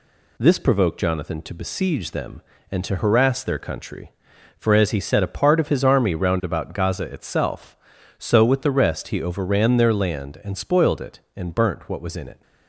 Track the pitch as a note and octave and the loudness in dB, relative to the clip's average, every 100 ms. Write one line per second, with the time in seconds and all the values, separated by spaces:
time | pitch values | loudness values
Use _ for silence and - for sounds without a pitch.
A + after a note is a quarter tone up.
0 | _ _ _ _ B2 F#3+ - G2+ F2+ - | _ _ _ _ 2 4 2 4 2 2
1 | F2 D#2+ C#2+ D#2+ - E2+ - - F#3 C#3 | -2 -2 -4 -8 -8 -12 -10 -4 -2 -2
2 | E2 D#2 A1+ A#1 _ _ _ G2 - F2+ | -4 -6 -8 -14 _ _ _ -6 -4 -2
3 | G#2 A2+ C3+ B2 - D2 - B1 - G1+ | 2 4 2 0 -4 -6 -6 -10 -10 -14
4 | - _ _ _ - _ A2 G#2+ G#2 G#2 | -16 _ _ _ -20 _ 2 4 4 0
5 | - A2+ F#2 - C#3+ D#3+ D3 C3+ C3 C3+ | 0 0 0 2 2 2 0 2 2 2
6 | A2+ D#2+ F#2 F#2 F2+ E2 - F2+ F#2+ F#2 | 2 0 0 0 -2 -4 -4 -2 -2 -2
7 | D2+ C#2 - E3 G#2 G1+ - _ _ - | -6 -8 -6 -2 -2 -4 -14 _ _ -20
8 | - _ - A2+ A#2 C3+ C#3+ C3+ F#2+ D#2 | -20 _ 2 4 4 2 0 2 2 0
9 | - G2 E2 F2 F#2 G2+ A2+ B2 A#2 G#2+ | -6 -4 -4 -4 -2 2 2 4 4 2
10 | F#2 D2+ C#2 D2 G2 G2 - F3+ C3 D#2 | 0 -2 -8 -10 -8 -8 0 2 2 0
11 | B1 - _ - F2+ E2 A2+ D#2 - E2+ | -6 -14 _ -8 -4 0 0 -2 -8 -8
12 | E2+ E2+ C2 - _ _ | -6 -8 -12 -16 _ _